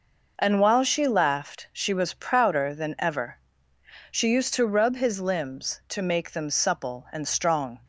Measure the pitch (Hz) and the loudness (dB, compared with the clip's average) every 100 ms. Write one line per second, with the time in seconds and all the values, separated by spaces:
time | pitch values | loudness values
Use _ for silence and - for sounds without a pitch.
0 | _ _ _ - 202 202 208 240 262 - | _ _ _ -2 2 4 6 6 2 0
1 | 285 202 151 143 147 - - - - 185 | 2 4 2 0 -6 -18 -18 -8 -2 0
2 | 175 - - 254 226 151 139 147 156 - | -2 -4 0 4 4 2 0 -2 -6 -2
3 | 170 143 120 - _ _ _ _ _ - | -2 -2 -6 -10 _ _ _ _ _ -20
4 | - - 226 247 254 - 226 208 233 247 | -10 -2 2 2 0 0 2 4 2 2
5 | 247 196 185 180 135 135 - - _ 214 | -2 0 -2 -2 -4 -6 -8 -10 _ -4
6 | 180 170 - 165 151 - 190 175 131 123 | 0 -2 -2 -6 -4 -2 -2 -2 -6 -8
7 | - 156 147 - 175 156 131 120 | -10 -8 -6 -2 0 0 -2 -10